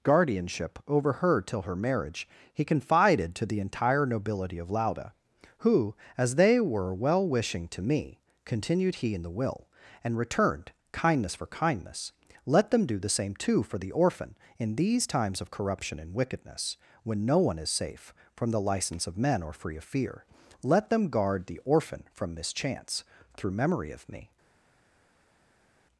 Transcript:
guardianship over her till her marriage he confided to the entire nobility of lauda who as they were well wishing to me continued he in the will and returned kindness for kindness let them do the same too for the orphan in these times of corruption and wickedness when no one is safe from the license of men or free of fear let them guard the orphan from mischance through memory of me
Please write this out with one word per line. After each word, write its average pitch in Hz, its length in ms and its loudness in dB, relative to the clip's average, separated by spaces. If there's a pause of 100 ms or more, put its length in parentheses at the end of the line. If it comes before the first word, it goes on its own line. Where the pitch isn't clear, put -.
guardianship 117 840 2
over 147 260 2
her 165 280 2
till 98 220 -4
her 90 120 -4
marriage 98 520 -2 (240)
he 151 140 -2
confided 156 720 4
to 117 100 -2
the 104 140 -2
entire 127 480 0
nobility 101 500 -2
of 85 140 -8
lauda 104 420 -2 (460)
who 143 360 2 (220)
as 127 180 0
they 208 240 6
were 101 360 0
well 165 320 2
wishing 104 400 -2
to - 160 -8
me 110 360 -2 (240)
continued 175 520 0
he 113 180 -2
in 90 80 -6
the 85 80 -8
will 104 400 -4 (340)
and 117 140 0
returned 120 540 0 (200)
kindness 143 440 0
for - 100 -10
kindness - 680 -4 (340)
let 170 240 4
them 226 160 4
do 110 100 -2
the 98 160 -2
same 101 220 -2
too 220 260 2
for 107 160 -4
the 95 140 -6
orphan 160 440 2 (220)
in 110 180 -2
these 214 300 2
times 107 340 0
of - 120 -8
corruption 98 480 -4
and 82 160 -12
wickedness - 640 -4 (260)
when 107 200 -2
no 131 140 4
one 120 220 2
is 76 100 -6
safe - 420 -6 (240)
from 117 140 -2
the 110 120 0
license 98 440 -2
of 90 140 -8
men 120 240 0
or 78 100 -8
free 78 240 -8
of 80 60 -12
fear - 420 -4 (380)
let 170 260 4
them 220 220 2
guard 98 340 2
the 87 180 -12
orphan 143 480 0
from 85 220 -6
mischance - 720 -6 (340)
through 95 140 -2
memory 117 400 0
of - 180 -14
me - 220 -14 (1700)